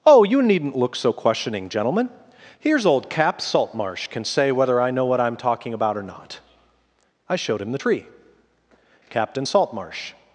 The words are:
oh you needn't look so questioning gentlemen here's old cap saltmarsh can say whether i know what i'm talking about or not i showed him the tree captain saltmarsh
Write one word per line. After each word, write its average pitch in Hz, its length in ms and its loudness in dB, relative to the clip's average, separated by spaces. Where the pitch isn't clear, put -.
oh 277 180 10
you 233 180 2
needn't 180 340 2
look 123 200 0
so 117 180 0
questioning 110 560 -2
gentlemen 147 400 -2
here's 294 260 0
old 143 240 2
cap 160 300 2
saltmarsh 104 680 -2
can 110 180 -8
say 139 260 2
whether 127 300 2
i 127 80 0
know 127 160 -2
what 127 160 0
i'm 117 160 -2
talking 117 360 -4
about 110 220 -2
or 101 80 -6
not - 360 -16
i 180 60 -2
showed 110 260 -4
him 104 100 -8
the 135 60 -6
tree 151 320 -2
captain 120 360 -4
saltmarsh 107 680 -4